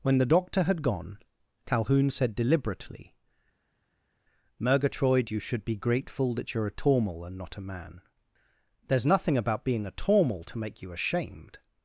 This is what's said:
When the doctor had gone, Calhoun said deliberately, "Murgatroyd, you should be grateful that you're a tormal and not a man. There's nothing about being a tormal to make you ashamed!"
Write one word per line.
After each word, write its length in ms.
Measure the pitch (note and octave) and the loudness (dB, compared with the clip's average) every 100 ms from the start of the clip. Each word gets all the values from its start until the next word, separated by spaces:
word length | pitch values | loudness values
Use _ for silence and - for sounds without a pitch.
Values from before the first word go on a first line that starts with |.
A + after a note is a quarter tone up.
When 160 | C#3 C3 | 4 2
the 80 | |
doctor 380 | B2+ E3 F3+ - | 6 4 4 0
had 180 | D3 F3 | 0 0
gone, 380 | C#3 F#2 E2+ G2+ _ _ _ _ - | 0 -2 -6 -14 _ _ _ _ -2
Calhoun 420 | A#2 A2 C#3 C#3 | -2 4 4 4
said 260 | - B2 | 2 -2
deliberately, 840 | G#2 A#2+ D#3 A2 F#2 - - - _ _ _ _ _ _ _ _ _ _ _ _ _ _ _ | 0 2 2 0 -8 -12 -16 -18 _ _ _ _ _ _ _ _ _ _ _ _ _ _ _
"Murgatroyd, 720 | A#2+ C#3 C3+ - C3+ C3 A#2+ | 2 2 2 0 2 2 2
you 80 | G#2+ | -4
should 240 | - A#2 | -4 -4
be 140 | - G#2+ | -4 -2
grateful 560 | A#2+ B2 - - C3 | 0 0 -2 -2 -2
that 200 | A#2 - | -2 -4
you're 140 | A#2 G#2 | -4 -4
a 140 | - | 0
tormal 440 | D3 C3 G#2 E2+ | 2 4 2 -4
and 120 | F2 F#2 | -10 -10
not 180 | F2+ | -10
a 120 | - F#2+ | -10 -10
man. 340 | F#2 E2+ E2+ _ _ _ _ _ _ _ _ - | -10 -12 -18 _ _ _ _ _ _ _ _ -2
There's 180 | C3 | 0
nothing 320 | B2 F#3 - C3 | 4 2 2 0
about 260 | A2 A2 | 0 -2
being 220 | - A#2 | 0 -2
a 60 | G2+ | -4
tormal 520 | - - G#3 D3 F2+ | -4 2 4 4 0
to 120 | - A#2 | -8 -8
make 240 | G#2+ - | -8 -8
you 100 | F#2 | -12
ashamed!" 680 | E2+ - F3 A#2 E2+ D#2 - _ _ | -6 -4 -4 -6 -12 -18 -20 _ _